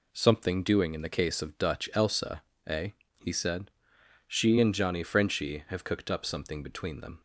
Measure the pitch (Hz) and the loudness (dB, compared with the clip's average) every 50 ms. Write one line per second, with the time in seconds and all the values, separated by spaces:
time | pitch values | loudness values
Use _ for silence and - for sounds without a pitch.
0 | _ _ _ - - 120 110 - - 92 90 95 90 - 104 101 90 80 80 78 | _ _ _ 4 6 6 6 6 2 -2 0 0 2 4 4 4 4 2 -2 -6
1 | 78 80 - - 110 82 - - - 78 - _ 95 85 80 - - - - 107 | -8 -4 -2 0 0 0 -2 -4 -8 -10 -6 _ -2 0 0 -2 -6 -2 0 2
2 | 110 104 - - - - - 85 _ _ _ _ _ - 78 78 85 110 - _ | 2 2 0 -4 -6 -6 -10 -12 _ _ _ _ _ -6 -6 -4 -6 -8 -10 _
3 | _ _ _ _ - 87 87 - - 90 85 85 98 - _ _ _ _ _ _ | _ _ _ _ -8 -6 -6 -2 -4 -4 -4 -4 -8 -12 _ _ _ _ _ _
4 | _ _ _ _ _ _ - - - 113 113 117 117 110 98 98 98 90 90 85 | _ _ _ _ _ _ -4 2 4 4 6 6 6 4 4 2 0 0 0 -2
5 | 85 - - 101 101 98 - - - 71 73 76 - - 92 87 - - - - | -4 2 2 2 4 4 0 -4 -4 -6 -6 -8 -8 -8 -8 -8 -4 -4 -4 -4
6 | - - 95 - - - - 76 78 - 78 73 71 69 - - - 87 76 - | -2 -4 -4 -4 -4 -6 -6 -6 -6 -8 -10 -10 -10 -10 -10 -8 -8 -8 -8 -8
7 | - - 82 82 | -12 -14 -14 -14